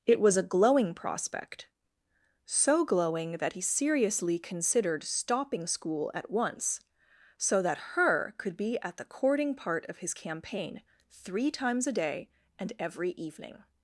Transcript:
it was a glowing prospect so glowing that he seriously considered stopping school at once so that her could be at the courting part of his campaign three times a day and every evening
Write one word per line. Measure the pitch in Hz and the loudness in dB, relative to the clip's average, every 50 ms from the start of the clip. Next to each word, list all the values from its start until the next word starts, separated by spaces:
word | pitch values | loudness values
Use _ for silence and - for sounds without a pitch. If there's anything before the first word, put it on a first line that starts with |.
| _ | _
it | - 233 220 | 6 6 8
was | 208 208 180 | 6 6 6
a | 190 180 | 4 2
glowing | 185 - 180 208 247 277 285 226 170 170 | 2 4 6 6 8 8 6 4 2 -2
prospect | - - 170 - - - - - - - _ - - - _ _ _ _ _ _ _ _ _ _ _ _ _ _ _ _ | -6 -6 -6 -4 -4 -6 -6 -6 -8 -10 _ -16 -18 -18 _ _ _ _ _ _ _ _ _ _ _ _ _ _ _ _
so | - - - - 269 294 339 320 | -2 0 2 4 6 6 4 4
glowing | - 202 180 170 165 160 165 165 165 170 | 4 4 4 4 2 0 -2 -4 -4 -4
that | 160 151 - - | -2 -2 -4 -2
he | 180 | -2
seriously | 185 - - - 277 302 311 285 226 190 - - 180 170 170 170 | -2 -2 0 2 2 2 4 4 2 2 2 0 0 0 0 -2
considered | - - 190 170 170 - - 240 208 175 160 156 - | -2 -6 -4 -2 0 2 2 2 2 2 -2 -4 -4
stopping | - - - - - 240 254 277 277 - 170 165 | -4 -4 -4 0 0 -2 -2 -2 -4 -4 -4 -2
school | 170 - - - 160 156 147 151 - - | -4 -6 -4 -4 -4 -4 -2 -4 -4 -4
at | 165 - - | -8 -8 -2
once | 180 220 233 160 - - - - - - - _ _ _ _ _ _ _ - - _ | -2 -2 0 -2 -4 -4 -4 -4 -4 -6 -10 _ _ _ _ _ _ _ -20 -20 _
so | _ - - 233 190 | _ 0 2 2 2
that | 180 175 151 - - - - | 2 2 -2 -2 -6 -6 0
her | 339 359 339 170 151 - - - | 2 4 4 4 2 0 -4 -8
could | - - 202 170 | -6 -6 -6 -4
be | - 202 220 240 - | -2 -4 -2 -2 -4
at | - 180 170 | -6 -8 -10
the | - - | -10 -14
courting | _ - - - 269 285 285 294 285 269 | _ -4 0 2 2 4 4 0 -2 -2
part | - - 190 165 165 - | -4 -4 -4 -4 -4 -4
of | - 175 | -8 -12
his | - - - | -8 -8 -8
campaign | - - - 175 160 160 - - - 202 175 - - - _ _ _ _ _ _ | -8 -6 -8 -8 -8 -8 -8 -8 -6 -6 -6 -6 -10 -14 _ _ _ _ _ _
three | - - - 202 180 214 262 302 | -20 -16 -12 -6 -2 0 0 -2
times | 294 - 262 247 240 247 254 | -2 -2 -2 0 0 0 -2
a | 294 | 0
day | 226 196 160 151 139 - - _ _ _ _ _ _ | 0 0 -2 -2 -4 -6 -10 _ _ _ _ _ _
and | - 190 - - | -8 -8 -8 -6
every | - 170 165 - - 175 180 | -6 -6 -6 -4 -4 -4 -4
evening | - - 160 156 - - - - - - - _ _ _ | -4 -6 -10 -10 -10 -12 -16 -16 -18 -20 -20 _ _ _